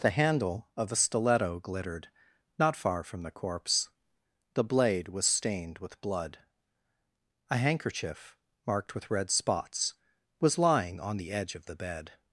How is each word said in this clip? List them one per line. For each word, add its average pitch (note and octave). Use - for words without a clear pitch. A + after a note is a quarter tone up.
The A#2+
handle A#2
of G#2+
a A2+
stiletto A2
glittered, F#2
not D#3
far F2+
from -
the E2+
corpse; -
the B2
blade A2
was F#2
stained F2
with -
blood. F2
A C3
handkerchief, A#2+
marked G2+
with -
red G2
spots, -
was D3+
lying A#2
on G2+
the F#2
edge G2+
of E2+
the E2+
bed. E2